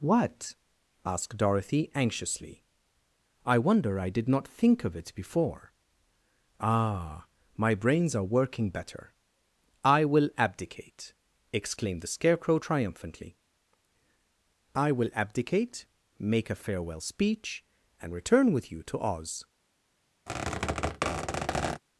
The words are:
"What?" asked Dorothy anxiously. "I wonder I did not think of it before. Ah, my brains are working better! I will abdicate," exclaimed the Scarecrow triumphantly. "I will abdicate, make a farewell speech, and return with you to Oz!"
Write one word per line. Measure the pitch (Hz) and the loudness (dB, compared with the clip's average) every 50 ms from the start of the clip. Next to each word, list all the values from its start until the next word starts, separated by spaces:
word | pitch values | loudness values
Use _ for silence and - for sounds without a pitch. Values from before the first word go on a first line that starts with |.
"What?" | 147 147 214 240 185 - - _ - - - _ _ _ _ _ _ _ _ _ _ | 2 4 4 4 2 0 -4 _ -16 -16 -16 _ _ _ _ _ _ _ _ _ _
asked | 92 92 87 - - - | -4 -4 -4 -6 -8 -2
Dorothy | 104 110 101 101 98 92 - 135 151 156 - _ | 2 2 4 4 2 0 0 0 0 0 0 _
anxiously. | 143 131 113 - - - - - - - - - _ _ _ _ _ _ _ _ _ _ _ _ _ _ _ _ _ _ | 0 0 0 0 -4 -6 -6 -6 -8 -10 -16 -18 _ _ _ _ _ _ _ _ _ _ _ _ _ _ _ _ _ _
"I | - 123 120 | 2 2 4
wonder | 113 170 220 220 151 107 95 95 | 4 4 4 4 4 2 -2 0
I | 92 92 | -2 -2
did | 92 117 113 | -2 0 2
not | 127 131 135 - | 2 2 2 0
think | - - - - 233 240 - - | -6 -2 2 4 4 4 4 0
of | 98 87 | -6 -6
it | 85 - - - | -6 -14 -12 -12
before. | - 95 - - 170 165 151 151 - - - _ _ _ _ _ _ _ _ _ _ _ _ _ _ _ _ _ _ | -12 -12 -4 -2 0 0 0 -4 -8 -16 -20 _ _ _ _ _ _ _ _ _ _ _ _ _ _ _ _ _ _
Ah, | - 110 113 113 113 110 104 92 85 80 78 80 - _ _ _ _ _ _ | 0 0 2 2 0 0 -2 -6 -6 -10 -12 -14 -18 _ _ _ _ _ _
my | - 107 113 110 | -2 0 0 0
brains | 95 104 120 143 170 175 156 127 | 2 2 2 2 2 2 0 0
are | 110 95 | -2 -2
working | 92 110 127 135 127 - - 113 98 | 2 2 2 2 2 0 -2 -2 -2
better! | 87 90 - - - - - - _ _ _ _ _ _ _ _ _ _ _ _ _ _ - | -2 -6 -10 -10 -16 -18 -18 -20 _ _ _ _ _ _ _ _ _ _ _ _ _ _ 4
I | 135 143 151 156 | 4 6 6 4
will | 143 143 151 147 143 - - | 4 4 4 4 4 2 0
abdicate," | 120 101 - - 92 - - - - - _ - - - _ _ _ _ _ _ _ _ - | 0 0 0 -6 -12 -12 -12 -18 -18 -20 _ -20 -20 -20 _ _ _ _ _ _ _ _ -4
exclaimed | 107 - - - - - 101 90 82 | -4 -4 -4 -6 -4 -4 -4 -4 -4
the | - - - | -6 -8 -6
Scarecrow | - - 165 170 170 - - 165 | 0 2 2 2 2 2 2 2
triumphantly. | 156 - - 160 143 117 92 76 - - 85 - - 80 78 _ _ _ _ _ _ _ _ _ _ _ _ _ _ _ _ _ _ _ _ _ _ _ _ _ _ _ _ | 2 2 -2 -2 0 0 -2 -4 -10 -14 -14 -14 -14 -18 -18 _ _ _ _ _ _ _ _ _ _ _ _ _ _ _ _ _ _ _ _ _ _ _ _ _ _ _ _
"I | _ 131 143 151 | _ 0 0 2
will | 139 120 117 110 - | 2 0 0 -2 0
abdicate, | 110 104 104 - 127 120 - - 196 240 240 - - - _ _ _ _ _ _ | -4 -4 -2 -2 -4 -2 0 0 -2 -2 -2 -8 -18 -18 _ _ _ _ _ _
make | _ 98 104 113 117 110 - | _ -2 0 0 0 0 -2
a | 104 | -8
farewell | - - - 101 90 85 85 80 80 | -6 -6 -6 -6 -4 -6 -8 -10 -10
speech, | - - - - 202 208 220 214 - - - - _ _ _ _ _ _ _ _ | -12 -12 -4 -2 0 0 0 -4 -8 -12 -12 -12 _ _ _ _ _ _ _ _
and | - 85 | 4 4
return | 87 87 - - 226 262 277 240 | 4 4 2 4 6 6 6 6
with | 165 120 - - | 4 2 -2 -4
you | - 80 | -12 -12
to | - - - 135 | -8 -6 -4 -2
Oz!" | - 110 90 80 80 - - - - _ _ _ _ _ _ _ _ _ _ _ _ _ _ _ _ - - - - - - - - - - - - - - - - - - - - - - - - - - - - - - - _ _ _ | 0 -2 -2 -2 -6 -10 -12 -12 -14 _ _ _ _ _ _ _ _ _ _ _ _ _ _ _ _ -10 -8 -6 -6 -6 -6 -4 -4 -4 -4 -4 -4 -6 -4 -4 -4 -4 -4 -4 -6 -6 -6 -4 -6 -4 -2 -2 -4 -4 -6 -8 _ _ _